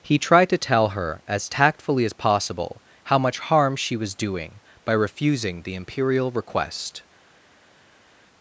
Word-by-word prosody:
He 150 - +3
tried 175 +4 +6
to 180 - +2
tell 110 -8 +2
her 85 -6 -6
as 100 0 -3
tactfully 140 -2 +2
as 110 - -4
possible 105 -1 -1 0.2
how 135 - +3
much 130 -1 -1
harm 145 -4 +3
she 125 -2 -2
was 105 -3 -6
doing 100 -2 -6 0.2
by 110 - +1
refusing 110 - -1
the 95 0 -8
imperial 130 +7 -2
request. 115 -3 -5
115 Hz, 145 wpm, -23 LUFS, 100-135 Hz, 0.2 s, tried